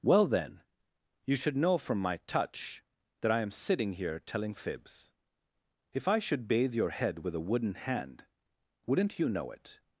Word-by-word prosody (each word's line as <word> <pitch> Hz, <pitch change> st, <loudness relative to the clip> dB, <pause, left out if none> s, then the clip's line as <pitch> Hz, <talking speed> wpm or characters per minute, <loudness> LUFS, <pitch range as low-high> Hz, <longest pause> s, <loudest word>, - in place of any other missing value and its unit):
"Well 205 Hz, +2 st, +8 dB
then, 85 Hz, -, -1 dB, 0.6 s
you 135 Hz, -, +3 dB
should 135 Hz, +1 st, 0 dB
know 175 Hz, +5 st, +5 dB
from 140 Hz, -, -2 dB
my 90 Hz, -2 st, 0 dB
touch -, -, -3 dB, 0.4 s
that 110 Hz, -, +3 dB
I 115 Hz, +1 st, +3 dB
am 105 Hz, -2 st, -3 dB
sitting 110 Hz, -, +1 dB
here 85 Hz, -3 st, -4 dB
telling 105 Hz, +2 st, -4 dB
fibs. 100 Hz, -, -8 dB, 0.8 s
If 135 Hz, -, -4 dB
I 210 Hz, +3 st, +5 dB
should 145 Hz, -, -1 dB
bathe 120 Hz, +3 st, +3 dB
your 115 Hz, -, +1 dB
head -, -, -1 dB
with 90 Hz, -2 st, -4 dB
a -, -, -1 dB
wooden 105 Hz, +2 st, 0 dB
hand, 65 Hz, -5 st, -5 dB, 0.6 s
wouldn't 195 Hz, -, +2 dB
you -, -, +3 dB
know -, -, -2 dB
it?" -, -, -17 dB
115 Hz, 175 wpm, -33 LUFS, 95-150 Hz, 0.8 s, Well